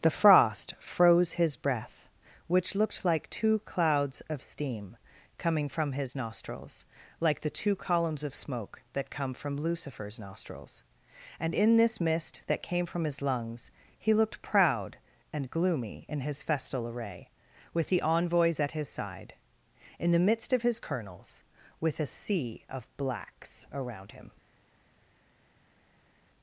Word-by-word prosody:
The 160 - +5
frost 150 - +7
froze 175 -1 +5
his 165 -4 +3
breath 130 -6 -3 0.5
which 185 +3 +2
looked 215 -1 0
like 165 -3 +1
two 220 0 +2
clouds 150 -9 +1
of 150 -4 -4
steam, 115 -10 -3 0.4
coming 155 -3 0
from 150 -2 -2
his 135 -1 -2
nostrils, 115 -4 -5 0.4
like 160 -3 +2
the 150 - -2
two 200 +6 +1
columns 165 -5 0
of 145 -1 -5
smoke 120 -7 -5
that 135 -1 -4
come 135 -2 -4
from 140 +2 -5
Lucifer's 140 -8 -4
nostrils, 100 -2 -6 0.6
and 165 +1 -2
in 225 +2 +6
this 230 -3 +5
mist 160 -1 +1
that - - 0
came 175 0 -1
from 170 -1 -3
his 145 -2 0
lungs, 120 -4 -2 0.3
he 220 - +2
looked 220 0 +1
proud - - +2 0.3
and 140 -5 -4
gloomy 165 - -1
in 150 - -3
his 145 +1 0
festal 130 -5 0
array, 115 -6 -8 0.4
with 165 -1 0
the 180 - +2
envoys 170 0 +3
at 145 0 0
his 150 -4 -1
side; - - -3 0.6
in 175 - +1
the 170 - +5
midst 220 +7 +3
of 250 -2 +2
his 240 -2 +4
colonels, 100 - -6 0.3
with 160 -1 -1
a 150 - -1
sea 140 - +1
of 130 -3 -8
"blacks" 135 -3 -3
around 125 -8 -7
him. - - -17
150 Hz, 145 wpm, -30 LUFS, 130-175 Hz, 0.6 s, frost